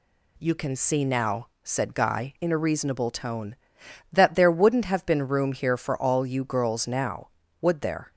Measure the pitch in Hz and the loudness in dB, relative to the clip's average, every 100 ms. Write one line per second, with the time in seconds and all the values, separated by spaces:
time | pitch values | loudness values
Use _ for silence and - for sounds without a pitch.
0 | _ _ _ _ 160 160 147 131 - 151 | _ _ _ _ -4 -4 -4 -4 -2 0
1 | 135 127 110 101 117 _ - - 110 123 | 0 0 0 -4 -8 _ -8 -4 -4 0
2 | 110 107 131 _ 170 160 160 151 143 127 | -2 -2 -8 _ -4 0 0 0 -2 -2
3 | 120 - 123 117 104 120 _ _ - - | -4 -4 -8 -8 -10 -14 _ _ -20 -20
4 | _ - 190 165 180 165 208 247 185 185 | _ 4 6 8 6 8 4 4 0 -4
5 | - 147 135 139 139 135 131 123 - - | 0 0 0 0 0 0 0 0 -2 -2
6 | 131 131 131 131 131 127 120 117 120 127 | 0 0 0 -4 -2 0 0 -2 -4 -2
7 | 127 82 - _ _ _ 170 156 98 82 | -4 -6 -14 _ _ _ -2 0 -4 -6
8 | - | -10